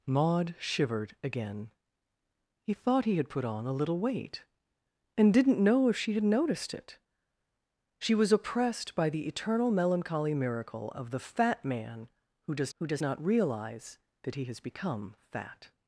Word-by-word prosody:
Maud 170 Hz, +5 st, +2 dB
shivered 115 Hz, -8 st, -1 dB
again. 110 Hz, -5 st, -6 dB, 0.9 s
He 210 Hz, -, 0 dB
thought 255 Hz, +5 st, +2 dB
he 215 Hz, -5 st, +2 dB
had 150 Hz, -4 st, -1 dB
put 135 Hz, -3 st, -3 dB
on 110 Hz, 0 st, -5 dB
a 130 Hz, -, -2 dB
little 150 Hz, +5 st, -1 dB
weight, 245 Hz, +6 st, -4 dB, 0.7 s
and 215 Hz, -2 st, +8 dB
didn't 260 Hz, -4 st, +6 dB
know 245 Hz, +5 st, +6 dB
if 220 Hz, -, +1 dB
she 220 Hz, -, -1 dB
had 220 Hz, 0 st, 0 dB
noticed 225 Hz, +10 st, +2 dB
it! -, -, -13 dB, 1.0 s
She 225 Hz, -, +3 dB
was 215 Hz, -1 st, +4 dB
oppressed 230 Hz, +3 st, +1 dB
by 165 Hz, -3 st, +2 dB
the 155 Hz, -1 st, -5 dB
eternal 225 Hz, +10 st, 0 dB
melancholy 175 Hz, -6 st, +1 dB
miracle 115 Hz, -5 st, -4 dB
of 125 Hz, -3 st, -10 dB
the 130 Hz, -, -3 dB
fat 235 Hz, -, 0 dB
man 115 Hz, -3 st, -6 dB, 0.3 s
who 155 Hz, -, -5 dB
does 140 Hz, -1 st, -3 dB
who 165 Hz, -, -5 dB
does 150 Hz, -1 st, -2 dB
not 145 Hz, 0 st, -2 dB
realize 120 Hz, -, -1 dB, 0.3 s
that -, -, -6 dB
he 135 Hz, -2 st, -5 dB
has 120 Hz, -3 st, -10 dB
become 125 Hz, -, -7 dB, 0.2 s
fat. -, -, -10 dB
155 Hz, 165 wpm, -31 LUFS, -, 1.0 s, and